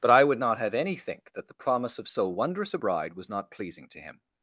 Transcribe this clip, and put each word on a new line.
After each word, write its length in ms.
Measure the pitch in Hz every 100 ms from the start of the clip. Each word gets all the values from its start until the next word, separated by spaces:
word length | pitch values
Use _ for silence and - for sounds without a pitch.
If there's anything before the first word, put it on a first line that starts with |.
But 100 | 120
I 120 | 127
would 160 | 143 123
not 180 | 123 110
have 140 | 110
any 240 | 113 185 175
think 340 | - - -
that 140 | - -
the 60 |
promise 440 | - - 123 123 -
of 80 | 110
so 200 | - 95
wondrous 460 | 90 135 180 202
a 40 | 175
bride 380 | 110 85 80
was 140 | 87 90
not 220 | 101 98
pleasing 380 | - 95 80 69
to 100 | 78
him. 200 | 73 62 _ _